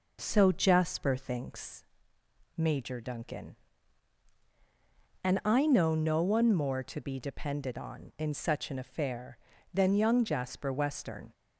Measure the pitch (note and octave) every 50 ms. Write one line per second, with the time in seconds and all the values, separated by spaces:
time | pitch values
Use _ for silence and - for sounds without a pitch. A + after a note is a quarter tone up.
0 | _ _ _ - - - - G#3 G3 F#3+ F3+ - - G3 F3+ F3+ F3+ - - -
1 | - C#3+ C3 B2+ - - B2+ A#2+ C3 C3+ - - - - - - _ _ _ _
2 | _ _ _ _ _ _ _ _ - _ _ - D#3+ D#3+ D3+ C#3 B2 - B2+ A#2+
3 | A#2 B2+ B2 A#2 A#2 - A2+ G2+ F#2 E2 - _ _ _ _ _ _ _ _ _
4 | _ _ _ _ _ - _ _ _ _ _ _ - _ _ _ _ _ _ _
5 | _ _ _ _ - F#3 F#3 G3 - G#3 A3 B3+ D4 D#4 C#4 G3 E3 D#3+ D#3+ D#3+
6 | D#3 D#3 D#3 D#3+ F3 F#3+ G#3+ A3+ A#3 A#3 G#3 E3 D3 C#3 C3 C3 C3 - - D3+
7 | B2 C#3 C3+ C3 - C#3+ - - - D3 C#3+ D3 C3+ C3+ A#2 C3 C3 A#2+ A#2 -
8 | - - _ - D#3 D3+ D3 - - - D3+ - - - C#3+ C3 B2+ - - -
9 | D3 C3+ B2 A#2+ B2+ B2+ B2 _ _ _ - - _ _ - F#3+ F#3+ F#3 G3 G3+
10 | G#3+ A3 A#3+ B3 A#3 - D#3 B2+ B2+ - - - - C#3 C3 C3 D3 D3 - -
11 | - - - - - A3+ _ _ _ _ _